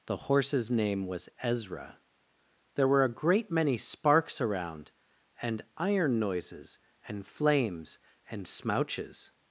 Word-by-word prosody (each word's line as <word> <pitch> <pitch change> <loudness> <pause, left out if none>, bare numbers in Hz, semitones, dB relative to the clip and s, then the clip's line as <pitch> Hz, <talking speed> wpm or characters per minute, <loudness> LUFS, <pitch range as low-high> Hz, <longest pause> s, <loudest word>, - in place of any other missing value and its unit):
The - - -2
horse's 140 -3 +1
name 105 -4 +1
was 90 -1 -6
Ezra. 120 -6 -4 0.8
There 135 -1 +4
were 135 0 +6
a 125 -3 +1
great 185 - +2
many 155 -6 +2
sparks 150 +7 +3
around! 85 -8 -3 0.5
And 115 -2 -2 0.2
iron 170 - +2
noises! 95 -5 -4 0.3
And 100 -1 -7
flames! 115 - 0 0.3
And - - -7
smouches! - - -3
120 Hz, 120 wpm, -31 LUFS, 100-145 Hz, 0.8 s, were